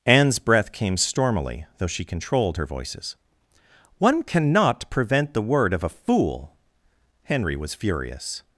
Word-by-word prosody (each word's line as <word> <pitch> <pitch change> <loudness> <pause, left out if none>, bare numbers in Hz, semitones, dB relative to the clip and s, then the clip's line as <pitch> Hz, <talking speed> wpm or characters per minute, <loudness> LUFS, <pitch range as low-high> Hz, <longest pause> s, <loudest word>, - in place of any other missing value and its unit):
Anne's 130 0 +7
breath 115 -3 +3
came 95 -6 -3
stormily, 85 - 0
though 90 - -3
she 90 +1 -4
controlled 85 0 -2
her - - -3
voices." 65 -2 -9 0.8
One 270 - +4
cannot 175 - +2
prevent 135 +3 0
the 110 - 0
word 115 -3 +2
of 90 - -2
a - - -1
fool! 70 +5 -1 0.7
Henry 70 - -2
was 75 +2 -7
furious. 75 - -5
105 Hz, 140 wpm, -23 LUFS, -, 0.8 s, Anne's